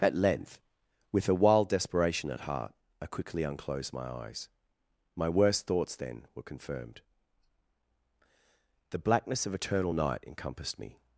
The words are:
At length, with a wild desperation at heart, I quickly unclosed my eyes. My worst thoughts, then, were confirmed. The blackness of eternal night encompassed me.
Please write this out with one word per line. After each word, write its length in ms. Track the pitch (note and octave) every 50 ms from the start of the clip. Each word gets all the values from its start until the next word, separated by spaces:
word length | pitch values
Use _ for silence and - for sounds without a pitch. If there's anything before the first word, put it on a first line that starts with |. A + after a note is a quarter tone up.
At 140 | G2 G2 C2+
length, 440 | E2+ G2 G2 D#2+ A1 G1+ - - - _ _ _ _ _ _ _ _ _ _
with 180 | - G2 - -
a 60 | F#2
wild 340 | F2+ G2+ G#2 G#2+ A2 G#2 F#2
desperation 640 | G2+ F2+ - - - F2 E2+ E2+ E2 - - D2
at 100 | B1+ A#1+
heart, 320 | - D2 C#2+ C2 A1 G1+ - _ _ _ _ _
I 60 | -
quickly 380 | - - - F2+ - - E2+ D#2+
unclosed 500 | D2 C#2+ C#2+ - - C#2 C#2 C2+ - -
my 160 | B1+ B1+ B1+
eyes. 400 | B1 A#1+ A1+ A1 A1+ - - _ _ _ _ _ _ _ _ _ _ _ _ _ _
My 140 | E2+ E2 E2
worst 380 | E2+ F#2+ G#2 G2+ G#2 - -
thoughts, 280 | - F#2 F2+ D#2 - -
then, 300 | - C#2 B1 A#1 A#1+ - _ _
were 80 | -
confirmed. 600 | - - D2 C2 - - C#2+ B1+ A#1+ A1+ A1+ - _ _ _ _ _ _ _ _ _ _ _ _ _ _ _ _ _ _ _ _ _ _ _ _ _ _ _ _ _ _ _ _ _ _ _ _ _ _
The 80 | -
blackness 480 | E2+ - G#2+ A2+ A2+ - - B2+ - -
of 80 | G2 F#2+
eternal 400 | F#2+ - - G2+ F#2+ F2+ F2
night 320 | E2+ D#2+ D#2 C#2+ A#1+ - -
encompassed 540 | - - - - C2+ C2 - D2 - - -
me. 220 | A1 G#1 - _ _ _ _